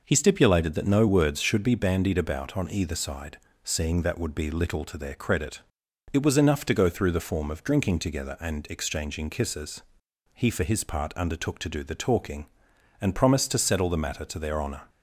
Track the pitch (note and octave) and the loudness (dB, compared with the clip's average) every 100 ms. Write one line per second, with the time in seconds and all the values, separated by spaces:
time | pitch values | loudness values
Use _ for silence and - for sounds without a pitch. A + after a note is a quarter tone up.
0 | _ C#3+ G3+ G3 B2 F2 E2 D#2 G2 G2+ | _ 4 4 6 6 6 4 0 2 4
1 | A2+ F#2+ D2+ D2 - A2 G#2+ A#2 F#2+ F#2 | 6 6 4 2 0 0 2 2 2 2
2 | F#2+ F2+ E2 C2+ C#2 F#2+ F2 G2+ E2+ E2 | 2 0 0 -4 -6 -6 -4 -2 -2 -4
3 | - C#2 D2 - _ _ - - E2 F2 | -6 -8 -12 -16 _ _ -6 -2 0 2
4 | E2+ E2+ E2 D2 D2+ E2 E2+ E2 D2 D#2 | 0 -2 -4 -2 -2 0 -2 -2 -6 -10
5 | C#2+ - - F2+ D2+ - _ _ _ _ | -10 -10 -2 -2 -2 -12 _ _ _ _
6 | - C#3 D3 C#3 D3 C#3 - G#2 F2+ - | -2 2 4 6 4 2 0 4 4 4
7 | F#2 E2 - E2 D2+ D#2 - D3 A2 E2 | 0 0 -2 -4 -4 -6 0 0 2 0
8 | - D2 C2+ - E2 D2+ - E2+ - D#2 | -2 -6 -8 -8 -6 -6 -8 -8 -6 -4
9 | D2 D2+ D#2 - A2+ D#2 D#2 - - _ | -6 -6 -8 -4 -4 -4 -10 -14 -20 _
10 | _ _ _ - A#2+ - D2+ A2 - D2+ | _ _ _ 0 0 0 0 0 -2 -4
11 | D2+ - E2+ D#2+ - - E2+ D#2 C#2 - | -6 -4 -4 -2 -6 -6 -8 -8 -8 -6
12 | - A2+ - D2 D2+ _ _ _ _ _ | 0 0 0 -12 -12 _ _ _ _ _
13 | G2 F#2 B2+ C3+ - A#2+ - F#2 F2+ E2+ | -2 2 4 4 0 -2 0 0 0 0
14 | C#2+ C#2+ D#2 - D#2 D2+ C#2+ C#2 - _ | -4 -8 -10 -8 -4 -4 -4 -8 -16 _